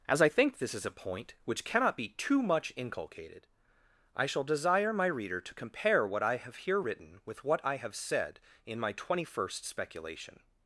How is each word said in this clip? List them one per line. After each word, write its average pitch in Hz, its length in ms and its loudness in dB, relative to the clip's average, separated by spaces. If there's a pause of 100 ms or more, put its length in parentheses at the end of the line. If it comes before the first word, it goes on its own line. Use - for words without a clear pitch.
As 143 140 4
I 151 80 10
think 269 280 4
this 117 160 -2
is 107 120 -6
a 104 60 -2
point 92 440 -8 (100)
which 117 180 -2
cannot 233 360 2
be 110 120 -6
too - 320 0
much 170 340 0
inculcated, 82 720 -8 (680)
I 131 100 2
shall 143 180 0
desire 175 480 2
my 202 140 2
reader 104 340 -2
to - 140 -12
compare 131 520 2
what 101 180 0
I 117 140 2
have 123 200 -12
here 196 240 0
written 87 460 -6
with 107 200 -10
what 151 200 2
I 135 120 0
have 117 180 -8
said 95 440 -2 (260)
in 113 140 -6
my 107 140 0
twenty 175 320 -2
first - 400 -4
speculation. - 760 -8 (240)